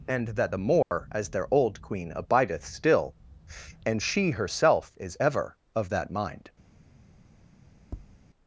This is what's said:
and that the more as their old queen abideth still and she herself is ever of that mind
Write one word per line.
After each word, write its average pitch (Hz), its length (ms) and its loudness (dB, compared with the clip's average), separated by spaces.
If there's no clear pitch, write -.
and 123 220 -2
that 104 220 0
the 95 100 -4
more 104 520 2
as 104 200 -4
their 98 220 -2
old 120 280 2
queen 87 320 -8
abideth 110 520 0
still 98 520 2
and 113 160 0
she 196 300 0
herself 113 640 2
is 90 240 -10
ever 127 360 0
of 101 140 -2
that 92 200 -2
mind 95 400 -8